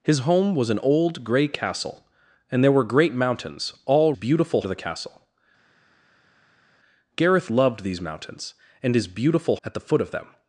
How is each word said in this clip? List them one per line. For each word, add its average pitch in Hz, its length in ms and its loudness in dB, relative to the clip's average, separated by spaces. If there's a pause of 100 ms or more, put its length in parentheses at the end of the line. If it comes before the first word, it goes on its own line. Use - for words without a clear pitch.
His 151 160 2
home 180 360 2
was 120 160 0
an 104 80 0
old 160 440 0
grey 127 240 2
castle, - 560 -6 (480)
and 127 120 2
there 139 80 6
were 135 120 4
great 123 300 2
mountains 120 600 -4 (120)
all 151 300 2
beautiful 131 520 0
the 95 180 -6
castle. - 400 -10 (1900)
Gareth 175 360 2
loved 117 340 2
these 92 180 -4
mountains - 540 -12 (300)
and 123 100 2
his 107 140 2
beautiful 120 560 0
at - 80 -8
the - 80 -8
foot 147 220 0
of 92 80 -4
them. - 240 -10 (140)